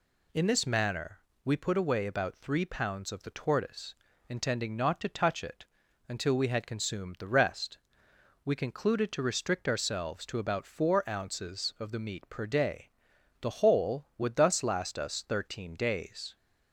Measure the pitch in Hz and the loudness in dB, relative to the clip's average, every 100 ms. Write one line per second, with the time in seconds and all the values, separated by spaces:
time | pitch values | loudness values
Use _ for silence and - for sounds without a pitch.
0 | _ _ _ 156 185 247 - 113 107 87 | _ _ _ 0 4 2 4 2 2 -2
1 | 82 - _ _ 131 147 - 185 175 117 | -8 -14 _ _ 0 0 2 2 2 2
2 | 101 98 92 - - 147 180 - 110 98 | 2 0 -2 -4 -2 0 0 -2 -2 -2
3 | 98 98 - - - 143 95 - - - | -8 -10 -10 -6 0 0 0 -12 -14 -16
4 | _ _ _ 120 139 123 113 110 135 170 | _ _ _ -4 -2 0 -2 0 0 0
5 | 196 - 170 - 78 - - _ _ _ | -6 2 0 0 -10 -10 -20 _ _ _
6 | - 120 143 131 131 120 - 110 - 107 | -10 -2 2 2 2 0 -2 -6 -4 -4
7 | 92 90 98 131 113 - - - _ _ | -8 -8 2 4 4 2 -10 -12 _ _
8 | _ _ _ _ - 143 127 - 208 226 | _ _ _ _ -4 -2 -2 0 0 2
9 | 214 - 127 - - 180 - 110 - 101 | 0 0 -2 -2 0 0 2 0 0 -2
10 | 82 - - 117 107 98 - - 160 190 | -4 -6 -6 -4 0 -2 -4 0 2 4
11 | - 104 95 - 90 95 - - 107 113 | 2 -4 -4 -8 -8 -6 -6 -6 -6 -4
12 | 110 92 - - 107 143 127 - - _ | -6 -8 -10 -8 0 2 0 -2 -14 _
13 | _ _ _ _ 120 - 214 131 90 135 | _ _ _ _ -6 4 6 6 2 -4
14 | - - 120 117 160 - 120 92 90 - | -8 -2 0 4 4 4 0 0 -2 -4
15 | 71 - - 104 - - 87 85 120 98 | -4 -6 -2 -2 -2 -10 -10 -2 0 0
16 | - - - - _ _ _ | -6 -12 -14 -16 _ _ _